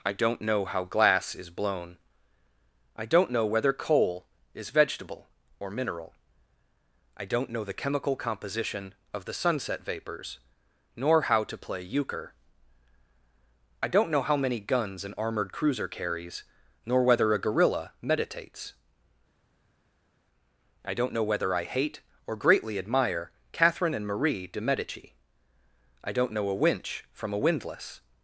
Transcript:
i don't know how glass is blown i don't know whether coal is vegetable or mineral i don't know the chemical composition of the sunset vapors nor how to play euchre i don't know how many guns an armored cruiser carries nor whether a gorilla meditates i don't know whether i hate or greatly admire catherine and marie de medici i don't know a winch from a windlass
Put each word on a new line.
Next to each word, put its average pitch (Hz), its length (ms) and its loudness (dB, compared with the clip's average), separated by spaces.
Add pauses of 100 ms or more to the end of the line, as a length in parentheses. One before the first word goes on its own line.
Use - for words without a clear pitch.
i 101 100 -2
don't 117 280 0
know 107 240 2
how 92 200 -2
glass 98 500 4
is 87 160 -12
blown 87 460 -4 (960)
i 110 100 -6
don't 165 240 4
know 117 160 2
whether 113 260 2
coal 104 540 2 (300)
is 110 160 -10
vegetable 110 560 0 (320)
or 98 100 -6
mineral 95 460 -6 (1000)
i 101 100 -8
don't 117 260 -2
know 113 120 -4
the 95 180 -8
chemical 139 340 0
composition 104 800 -4 (180)
of 98 120 -6
the 110 80 -8
sunset 151 520 -4
vapors 85 540 -8 (560)
nor 147 340 2
how 110 140 4
to - 120 -8
play 95 280 -6
euchre 92 500 -4 (1500)
i 120 60 -4
don't 175 200 4
know 165 140 2
how 147 120 2
many 131 240 0
guns 101 460 -2
an 98 140 -6
armored 110 340 -2
cruiser 120 340 0
carries 87 580 -6 (380)
nor 127 200 2
whether 120 320 6
a 101 40 -2
gorilla 107 520 2 (100)
meditates - 720 -4 (2000)
i 95 120 -6
don't 120 180 0
know 113 100 0
whether 101 300 0
i 87 120 0
hate - 360 -4 (240)
or 113 100 -4
greatly 110 440 4
admire 95 500 0 (220)
catherine 165 420 2
and 107 140 -4
marie 104 400 0
de - 120 -6
medici 113 540 -4 (920)
i 104 80 -6
don't 123 220 0
know 104 160 0
a 98 60 0
winch 120 580 -2
from 104 180 -6
a 104 60 0
windlass 120 640 -2 (220)